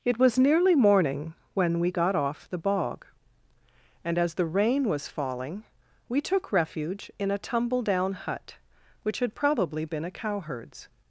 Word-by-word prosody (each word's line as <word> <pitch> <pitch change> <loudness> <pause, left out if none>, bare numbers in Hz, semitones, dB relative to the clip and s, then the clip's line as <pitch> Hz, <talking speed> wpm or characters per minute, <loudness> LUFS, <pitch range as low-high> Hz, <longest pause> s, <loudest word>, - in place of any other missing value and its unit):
It 245 -2 +1
was 255 0 +5
nearly 325 +8 +6
morning 165 - +4 0.2
when 170 -3 +2
we 175 +1 +1
got 180 +1 +1
off 145 -1 -2
the 180 - -4
bog, 195 +1 -1 1.0
and 170 0 -1
as 175 -1 +1
the 180 - 0
rain 215 - +2
was 145 -4 -2
falling 135 +7 -5 0.5
we 265 +4 +1
took 390 +4 -1
refuge 170 0 -1
in 200 -1 0
a 200 - +1
tumble 240 +4 -1
down 190 -2 +1
hut 185 - -7 0.5
which 215 +2 -2
had 245 -4 -1
probably 185 - +1
been 155 -1 -5
a 175 - -4
cowherd's. 185 - -7
190 Hz, 160 wpm, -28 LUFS, 165-235 Hz, 1.0 s, nearly